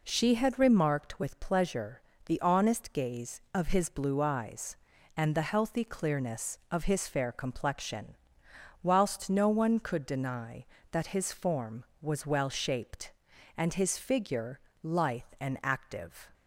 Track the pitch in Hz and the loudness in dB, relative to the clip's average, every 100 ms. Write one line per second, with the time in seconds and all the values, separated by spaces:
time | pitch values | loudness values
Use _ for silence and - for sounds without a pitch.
0 | - - 233 233 269 262 262 214 156 147 | -4 2 4 4 2 4 6 8 6 2
1 | - - 139 - - 190 180 123 107 123 | -4 -6 -6 -6 0 2 2 -2 -6 -12
2 | _ _ - 165 175 185 214 233 - - | _ _ -2 0 4 4 4 2 -2 -4
3 | 127 120 120 - _ 190 160 190 170 - | -2 -4 -8 -12 _ -2 4 2 2 -2
4 | 139 139 147 135 110 - - - _ _ | 0 2 0 0 -4 -10 -12 -14 _ _
5 | _ - 156 156 151 214 220 233 226 - | _ 0 2 2 0 0 0 -2 -4 -2
6 | 156 143 127 113 - - _ 170 175 190 | -2 0 -2 -4 -8 -10 _ -2 2 0
7 | - 147 123 - 131 - 147 139 - 110 | 0 -2 -2 -4 -8 -2 -4 -2 -8 -8
8 | - - _ _ - - - - 175 185 | -10 -18 _ _ -20 -20 -20 -6 2 4
9 | 202 - - 190 208 214 220 226 - 165 | 4 0 0 2 4 4 4 2 0 -4
10 | 131 135 131 123 117 117 - - - 165 | -2 -4 -2 -4 -8 -14 -18 -20 -4 -4
11 | 160 196 185 - 185 151 113 113 - _ | -2 -2 -4 -4 -2 -2 -4 -10 -14 _
12 | 151 151 147 143 135 - - 127 104 - | -4 -4 0 0 0 -2 -2 -2 -4 -14
13 | - _ _ - - - 165 185 185 - | -16 _ _ -20 -18 -2 -2 0 0 -2
14 | - 262 196 123 113 127 _ _ 160 170 | -2 -2 0 -4 -4 -12 _ _ -2 0
15 | 156 120 - - 139 131 - 131 - 110 | 0 -2 -10 -8 -6 -4 -2 -4 -4 -10
16 | - - - - | -10 -16 -20 -20